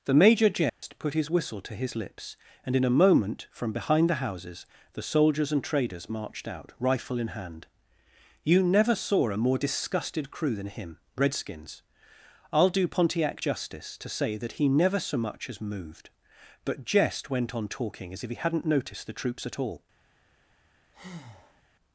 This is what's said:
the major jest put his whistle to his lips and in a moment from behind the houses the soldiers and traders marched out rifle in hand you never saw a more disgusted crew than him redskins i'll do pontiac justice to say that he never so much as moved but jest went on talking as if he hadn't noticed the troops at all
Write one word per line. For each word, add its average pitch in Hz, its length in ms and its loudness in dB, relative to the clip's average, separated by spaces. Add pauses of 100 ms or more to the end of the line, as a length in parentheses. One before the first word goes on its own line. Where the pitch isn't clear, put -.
the 135 100 2
major 214 340 8
jest - 480 -2
put 147 160 -4
his 151 160 -2
whistle 151 320 -2
to 101 160 -12
his 120 180 -4
lips - 440 -8 (260)
and 127 100 -2
in 131 120 4
a 123 100 4
moment 143 540 4
from 113 240 -4
behind 156 340 2
the 139 160 -2
houses 95 400 -8 (300)
the 110 80 -8
soldiers 151 500 4
and 143 100 2
traders 117 460 -2
marched 110 400 -8
out 90 320 -10
rifle 127 380 0
in 117 100 -2
hand 85 380 -10 (760)
you 180 200 4
never 208 340 4
saw 151 340 2
a 101 60 0
more 123 220 2
disgusted - 720 -4
crew 131 260 -2
than 101 120 -6
him 85 320 -10 (160)
redskins 120 680 -4 (680)
i'll 165 200 4
do 185 180 0
pontiac 165 540 0
justice - 580 -6
to - 100 -12
say 107 300 -2
that 117 160 -6
he 143 140 2
never 180 320 4
so - 180 -4
much 113 320 -4
as 107 100 -10
moved 98 500 -8 (540)
but 135 200 -4
jest 160 480 2
went 123 240 0
on 107 120 -2
talking 95 460 -6
as - 80 -8
if 110 80 -8
he 117 60 -4
hadn't 165 300 -2
noticed 151 420 0
the 110 100 -10
troops - 300 -4
at - 100 -8
all 110 240 -6 (2000)